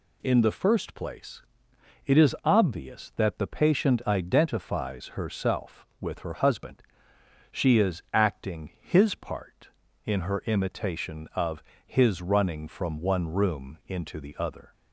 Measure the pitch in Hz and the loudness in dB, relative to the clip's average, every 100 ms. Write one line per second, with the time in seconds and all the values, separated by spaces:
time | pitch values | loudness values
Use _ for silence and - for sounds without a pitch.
0 | _ _ 135 123 110 - 185 226 - - | _ _ 2 4 4 2 0 0 -2 -10
1 | 80 62 - - _ _ _ _ _ _ | -10 -10 -16 -18 _ _ _ _ _ _
2 | - 139 147 - 156 202 180 - 131 123 | 2 4 4 2 2 4 4 -2 -10 -14
3 | - - 107 - 98 - 151 151 143 123 | -12 0 0 0 -6 0 2 2 2 2
4 | - 101 90 127 160 107 - 87 65 67 | 0 -2 2 2 2 -2 -4 -4 -4 -10
5 | - - 82 - 120 90 - - _ _ | -10 -8 -6 -2 -2 -2 -6 -20 _ _
6 | 92 - 87 80 139 120 - - _ _ | -8 -6 -8 0 0 0 -10 -18 _ _
7 | _ _ _ _ _ - 131 117 98 82 | _ _ _ _ _ 0 4 4 4 -2
8 | _ 110 107 - 101 82 78 _ - 175 | _ 2 2 0 -10 -8 -12 _ 2 4
9 | 220 - - - - _ - _ _ _ | 4 -2 -10 -10 -10 _ -20 _ _ _
10 | - 101 87 98 - 104 95 - 101 82 | -4 -2 -2 -4 0 0 -2 -4 -6 -4
11 | - 78 80 - 85 80 - _ _ - | -8 -10 -8 -4 -4 -4 -14 _ _ 2
12 | 120 87 90 101 95 78 76 - 87 78 | 2 2 0 2 2 -2 -8 -6 -4 -2
13 | 87 92 82 90 101 73 67 80 - 90 | -2 0 0 0 0 -2 -10 -16 -8 -6
14 | 80 80 71 71 85 - - _ _ | -6 -10 -10 -6 -6 -6 -20 _ _